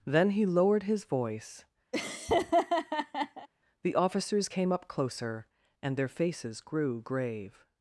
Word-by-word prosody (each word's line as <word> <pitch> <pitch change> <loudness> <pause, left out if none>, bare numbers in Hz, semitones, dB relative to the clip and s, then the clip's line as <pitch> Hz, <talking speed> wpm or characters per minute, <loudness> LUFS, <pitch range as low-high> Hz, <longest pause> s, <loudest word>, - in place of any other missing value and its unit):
Then 160 +8 +5
he 210 +2 +3
lowered 195 +3 +5
his 215 +1 0
voice, 115 - -4 2.2
the 175 0 -1
officers 195 +1 +2
came 185 0 +1
up 180 0 -2
closer, 115 -4 -4 0.4
and 135 -1 -1
their 135 -1 +1
faces 140 -8 -3
grew 140 -7 -2
grave. 115 -6 -5
155 Hz, 115 wpm, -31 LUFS, 120-185 Hz, 2.2 s, Then